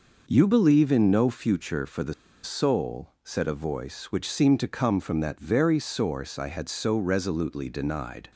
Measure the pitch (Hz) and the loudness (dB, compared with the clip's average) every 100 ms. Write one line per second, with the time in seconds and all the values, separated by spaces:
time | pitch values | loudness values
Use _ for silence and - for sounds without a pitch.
0 | _ _ _ 113 196 240 165 147 143 131 | _ _ _ 4 6 6 6 6 6 4
1 | 104 104 127 - 117 90 - 76 67 - | 6 6 2 0 -2 -2 -2 -6 -4 -6
2 | 73 76 _ _ - - 147 110 64 60 | -6 -8 _ _ -12 -2 0 0 -2 -8
3 | - _ - - 80 73 78 67 67 - | -14 _ -8 -4 -4 -4 -4 -6 -8 -14
4 | - 95 - - 143 135 117 - 123 95 | -6 -6 -6 2 4 4 0 -2 0 0
5 | - 80 78 - 73 117 160 156 - - | 0 -2 -2 -6 -2 0 2 0 -4 -4
6 | 98 67 67 - 69 80 76 - 113 110 | -4 -4 -8 -8 -8 -8 -10 -6 -2 -2
7 | 92 95 92 80 78 71 65 67 71 76 | 0 -2 -2 -4 -4 -6 -8 -6 -4 -4
8 | 60 60 - | -8 -12 -18